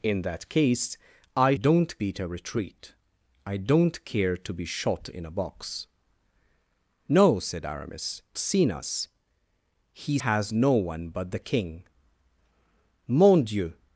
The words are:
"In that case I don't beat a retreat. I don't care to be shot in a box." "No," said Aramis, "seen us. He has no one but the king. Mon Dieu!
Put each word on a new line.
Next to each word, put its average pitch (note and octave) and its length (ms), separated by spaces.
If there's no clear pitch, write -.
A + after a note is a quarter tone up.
"In G2+ 200
that F2 260
case C3 480
I C3+ 200
don't D#3+ 460
beat G2 220
a F#2 80
retreat. - 680
I G2+ 120
don't D#3+ 480
care F#2 320
to - 160
be F2 120
shot - 440
in E2+ 160
a D#2+ 60
box." - 560
"No," D3+ 320
said D#2+ 260
Aramis, D2 560
"seen F3+ 320
us. - 380
He C#3+ 240
has G#2+ 360
no B2+ 220
one E2+ 360
but F#2 220
the G#2+ 80
king. F2 440
Mon E3+ 360
Dieu! G2+ 300